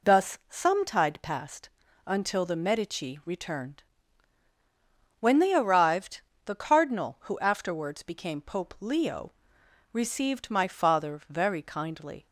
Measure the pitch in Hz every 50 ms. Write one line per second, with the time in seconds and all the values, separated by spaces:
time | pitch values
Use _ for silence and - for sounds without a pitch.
0 | _ 202 196 190 - - - - _ _ - - - 349 392 403 392 - - 196
1 | 160 147 151 - - 165 156 127 147 143 - - - - _ _ _ _ _ _
2 | _ - 190 202 190 - - 190 180 175 175 165 170 190 226 226 208 - - -
3 | 151 127 135 151 _ 170 180 _ - - 160 143 127 135 143 - _ _ _ _
4 | _ _ _ _ _ _ _ _ _ _ _ _ _ _ _ _ _ _ _ _
5 | _ _ _ _ 220 226 262 302 370 392 381 320 240 196 185 180 170 160 165 190
6 | 190 - - - _ _ _ _ _ - 202 _ - - 302 311 330 277 247 196
7 | 147 120 - _ - - - - - 196 208 - - 196 170 156 151 147 147 -
8 | - - 170 - - 175 156 143 - - - 196 175 _ - - 196 220 285 320
9 | 320 160 - 73 - - _ _ _ _ _ _ _ _ _ _ _ _ - 226
10 | 240 226 - - 269 269 269 254 - - 220 196 185 185 - - - 160 160 156
11 | 156 151 147 147 - _ 143 165 180 208 196 165 143 - - 156 156 160 160 -
12 | 156 143 135 - _ _